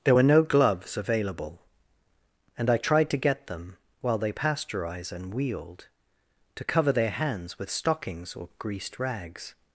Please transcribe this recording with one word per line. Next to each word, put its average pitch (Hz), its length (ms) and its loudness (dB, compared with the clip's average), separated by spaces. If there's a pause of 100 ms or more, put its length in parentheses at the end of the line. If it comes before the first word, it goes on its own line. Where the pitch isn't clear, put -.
There 131 120 6
were 127 100 8
no 151 200 8
gloves 127 520 2
available; 95 640 -4 (960)
and 117 120 0
I 117 80 4
tried 156 320 2
to 143 80 0
get 135 300 -2
them, 90 280 -10 (240)
while 117 180 0
they 107 140 -2
pasteurize 90 840 -4
and 92 220 -8
wheeled, 104 540 -6 (680)
to - 100 -12
cover 147 280 2
their 117 180 2
hands 98 480 -6
with 98 100 -6
stockings 90 680 -4
or - 140 -10 (100)
greased 104 420 -8
rags. 104 560 -8 (180)